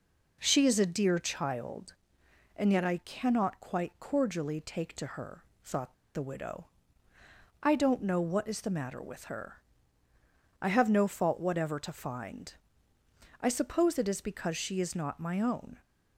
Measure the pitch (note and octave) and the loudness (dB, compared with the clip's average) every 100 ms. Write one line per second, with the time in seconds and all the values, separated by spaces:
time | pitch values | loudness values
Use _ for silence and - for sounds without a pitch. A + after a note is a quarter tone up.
0 | _ _ _ _ - D4 C#4 G#3+ F#3 F3 | _ _ _ _ 2 6 6 4 2 4
1 | G3 F3 - - C#3 B2 B2 A2 - _ | 2 2 -2 -4 -4 -4 -6 -10 -14 _
2 | _ _ _ _ _ - G3+ F#3+ F3+ F3 | _ _ _ _ _ 0 4 4 2 -2
3 | - - B3+ A#3+ F#3+ - - F3+ F3+ _ | -6 -2 2 4 2 -2 -4 -4 -4 _
4 | - C#4+ B3 E3+ D3 D#3 - - E3 - | -2 0 2 0 -4 -6 -6 -6 -6 -8
5 | C#3 - A2+ - _ _ - D3 B2 _ | -10 -10 -12 -14 _ _ -6 -4 -4 _
6 | _ - C3+ C3+ A1+ - - _ _ _ | _ -8 -6 -6 -8 -8 -14 _ _ _
7 | _ _ - - - _ D4 D4+ C#4 B3+ | _ _ -20 -20 -20 _ 2 4 4 4
8 | F#3+ F3+ E3+ F#3+ G#3+ G#3 A3 E3+ B2+ - | 2 2 2 0 -2 -6 -2 -2 -2 -8
9 | - - - A2+ - - _ _ _ _ | -12 -12 -10 -10 -10 -16 _ _ _ _
10 | _ _ _ _ _ _ F#3+ G#3 A3 G#3 | _ _ _ _ _ _ 2 4 6 4
11 | G3+ - E3+ - F3 E3 D#3 D3+ - - | 4 2 0 2 0 0 -2 -4 -8 -10
12 | - B2 G2+ G2 F#2 - _ _ _ _ | -8 -8 -10 -12 -14 -18 _ _ _ _
13 | _ _ - - B3+ - C4 - E4+ D4 | _ _ -20 -4 -2 0 -2 4 4 2
14 | G3+ G3 G#3+ - F3+ E3 - F#3 F3+ F3 | -2 -2 -6 -4 -4 -4 -4 -2 -2 -4
15 | C#3+ - E3 F#3 A#3 A3 - - _ _ | -6 -6 -4 0 0 -2 -8 -20 _ _
16 | _ | _